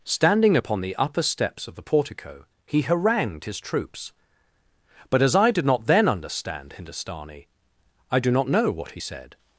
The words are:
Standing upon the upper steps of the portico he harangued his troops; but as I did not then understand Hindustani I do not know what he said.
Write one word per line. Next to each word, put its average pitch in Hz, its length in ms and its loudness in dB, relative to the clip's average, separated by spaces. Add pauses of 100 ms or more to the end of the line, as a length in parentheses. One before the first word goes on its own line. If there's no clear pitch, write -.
Standing 202 540 4
upon 107 260 0
the 95 140 -4
upper 135 260 -2
steps - 460 -4
of 90 80 -16
the - 60 -12
portico 101 640 -2 (200)
he 147 160 0
harangued 170 640 0
his 104 160 -8
troops; - 540 -8 (960)
but 131 120 4
as 131 140 4
I 214 160 6
did 175 140 -2
not 120 220 2
then 190 200 6
understand 78 680 -4
Hindustani 78 760 -12 (640)
I 131 80 2
do 123 120 2
not 127 180 2
know 185 220 2
what 80 200 -8
he - 100 -14
said. 65 360 -12 (240)